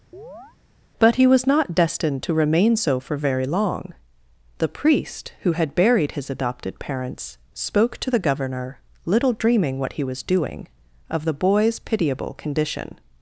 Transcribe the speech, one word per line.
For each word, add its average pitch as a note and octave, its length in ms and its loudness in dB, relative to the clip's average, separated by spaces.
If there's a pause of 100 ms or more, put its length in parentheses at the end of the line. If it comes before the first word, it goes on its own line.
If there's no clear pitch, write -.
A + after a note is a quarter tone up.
(1000)
But A3+ 180 4
he B3+ 100 6
was B3+ 180 4
not C#4 300 0
destined D#3 480 0
to E3 100 -2
remain D#3+ 440 4
so C3 240 0
for D3 160 -6
very C3 280 0
long; D3+ 480 -2 (680)
the D#3+ 100 0
priest, - 720 0
who F3+ 100 2
had D#3 240 -2
buried G3 380 2
his C#3 160 -6
adopted B2+ 500 -4
parents, - 580 -6 (160)
spoke - 440 0
to - 120 -4
the A#3 140 0
Governor, C3 560 -2 (280)
little A#3+ 260 2
dreaming G3 460 0
what C3+ 140 -4
he D3 100 -4
was C3 180 -6
doing, - 480 -2 (400)
of D#3+ 160 -4
the D#3+ 80 0
boy's G#3 460 2
pitiable - 560 -2
condition. - 640 -4 (240)